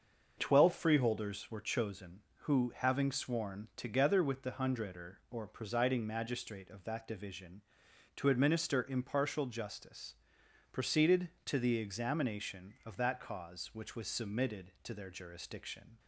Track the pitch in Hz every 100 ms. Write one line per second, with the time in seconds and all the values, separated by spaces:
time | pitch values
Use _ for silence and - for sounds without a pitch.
0 | _ _ _ _ - 139 175 - 165 151
1 | 120 107 104 98 - 107 - - 107 98
2 | 90 90 _ _ - 139 123 - 131 127
3 | 139 - - 120 104 95 110 - 107 104
4 | 147 196 147 127 127 113 131 120 101 90
5 | 87 - _ 120 104 - 104 120 127 127
6 | 107 113 113 120 - 101 92 95 110 113
7 | - 101 98 92 87 95 _ _ - -
8 | - - 143 123 143 160 - 135 120 131
9 | 123 143 143 - 135 113 104 - - -
10 | - - _ _ _ _ _ - - 156
11 | 156 180 180 _ - 139 123 117 104 98
12 | 120 160 127 107 - 92 92 113 113 95
13 | 123 131 - 101 85 90 - 110 107 120
14 | 104 - 104 107 127 104 90 _ - 104
15 | 95 90 87 85 - 98 - - 107 113